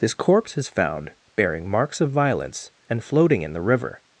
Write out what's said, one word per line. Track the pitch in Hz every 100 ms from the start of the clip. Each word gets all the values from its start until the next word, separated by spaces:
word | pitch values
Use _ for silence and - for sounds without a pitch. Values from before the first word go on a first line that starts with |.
This | 110
corpse | - - 202 - -
is | 131
found, | - 82 78 76 _ _
bearing | - 92 80 90
marks | 104 143 -
of | 151
violence, | 139 143 92 67 - - _ _
and | 117
floating | - 143 165 117
in | 76
the | 82
river. | 92 127 120 - _ _